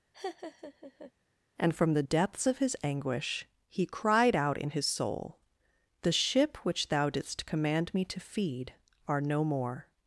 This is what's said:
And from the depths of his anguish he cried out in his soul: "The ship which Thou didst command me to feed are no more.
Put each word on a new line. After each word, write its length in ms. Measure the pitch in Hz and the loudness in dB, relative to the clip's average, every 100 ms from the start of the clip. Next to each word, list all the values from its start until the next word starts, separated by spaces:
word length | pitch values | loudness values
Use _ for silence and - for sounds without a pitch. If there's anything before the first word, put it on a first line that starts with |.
| _ - 381 - 330 - 302 _ 277 _ 262 _ _ _ _ - | _ -10 -10 -8 -14 -12 -16 _ -20 _ -20 _ _ _ _ -2
And 160 | 165 | 0
from 180 | 160 160 | 2 2
the 100 | 151 | 4
depths 480 | 139 156 190 - 262 | 4 2 2 2 0
of 120 | 254 | 2
his 180 | 262 - | -2 0
anguish 640 | 143 143 139 123 - - - _ _ | -2 -2 -2 -2 -4 -6 -10 _ _
he 180 | - 175 | -2 -2
cried 480 | - 220 214 247 | 0 2 4 4
out 220 | 185 143 - | 4 0 0
in 140 | 147 | -2
his 160 | 151 - | -2 -2
soul: 520 | - 113 - - - _ _ _ _ _ _ | 0 -2 -2 -8 -14 _ _ _ _ _ _
"The 100 | 175 | 0
ship 440 | 170 - 254 302 - | 2 2 4 2 0
which 240 | - - - | -4 -2 0
Thou 200 | 147 147 | 2 2
didst 360 | 139 - - - | 0 -6 -10 -4
command 460 | 156 151 156 170 | 0 2 0 0
me 100 | 190 185 | -2 -2
to 140 | 185 | -6
feed 540 | - - 185 127 127 - _ _ - | -6 -4 -2 -4 -8 -12 _ _ -2
are 140 | 143 | 0
no 240 | 143 147 | 2 2
more. 420 | 156 139 123 131 - _ | 2 0 -2 -6 -14 _